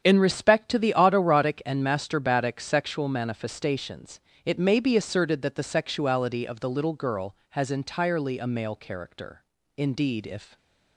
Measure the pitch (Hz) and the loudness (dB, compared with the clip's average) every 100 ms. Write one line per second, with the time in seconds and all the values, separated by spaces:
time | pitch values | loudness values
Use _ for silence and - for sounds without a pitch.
0 | 180 196 190 - - 220 - 240 214 - | 6 6 4 4 4 4 2 0 2 6
1 | 185 196 170 147 147 - - 139 135 143 | 6 6 4 4 2 -4 -4 -2 0 -2
2 | - 156 131 123 120 - - 147 - - | -2 -2 2 2 2 -6 -2 -2 -2 -6
3 | 143 131 117 113 113 - 151 139 - 78 | -4 -4 -6 -6 -10 -4 -4 -4 -6 -14
4 | - - _ _ - 170 185 226 254 226 | -18 -20 _ _ -6 0 2 2 4 2
5 | - 185 165 156 139 - 143 165 - - | 2 0 0 0 -2 -6 -4 -4 -4 -4
6 | 139 127 123 120 120 117 131 131 156 151 | 0 0 0 -4 -6 -6 -4 -2 -4 -4
7 | 131 104 98 _ _ 143 135 139 135 - | -4 -4 -6 _ _ -6 -4 -4 -6 -4
8 | 175 170 135 131 123 117 110 107 - 92 | -2 0 -2 -4 -4 -4 -4 -8 -10 -10
9 | 87 - - - _ _ _ - 143 123 | -10 -14 -16 -16 _ _ _ -4 -4 -2
10 | 139 113 101 101 - _ _ _ _ | -2 -4 -8 -12 -14 _ _ _ _